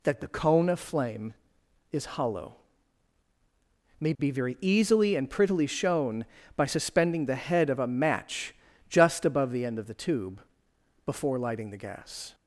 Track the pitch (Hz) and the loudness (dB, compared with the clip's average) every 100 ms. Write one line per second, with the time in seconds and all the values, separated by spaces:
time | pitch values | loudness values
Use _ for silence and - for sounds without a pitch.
0 | - 139 143 - 160 165 175 175 - 156 | 0 -2 -8 -2 4 4 4 -2 -4 -2
1 | 120 107 110 - _ _ _ _ _ 147 | -2 -6 -10 -12 _ _ _ _ _ -6
2 | - - 123 95 69 - _ _ _ _ | -6 -4 -4 -4 -10 -18 _ _ _ _
3 | _ _ _ _ _ _ _ _ _ _ | _ _ _ _ _ _ _ _ _ _
4 | 156 151 143 135 123 127 185 202 208 220 | -4 0 -2 0 -4 -2 2 2 4 4
5 | 208 170 135 - 196 180 143 - 185 170 | 4 2 -2 2 2 4 0 0 0 2
6 | 131 110 113 - - - 139 160 - - | 0 -4 -8 -14 -12 -2 0 0 0 2
7 | 170 165 131 131 135 175 147 127 123 123 | 2 0 -2 -2 0 2 2 0 -2 0
8 | 151 117 - - - - _ _ _ 175 | 0 0 -4 -10 -10 -14 _ _ _ 6
9 | 165 - 165 139 131 123 120 110 107 107 | 6 6 0 2 0 -2 -4 -4 -8 -8
10 | - 139 95 98 - _ _ _ _ _ | -2 -2 -2 -10 -20 _ _ _ _ _
11 | - 131 143 127 123 113 107 101 101 - | -8 -4 -2 -2 -2 -4 -8 -10 -12 -12
12 | - - - - | -14 -16 -16 -18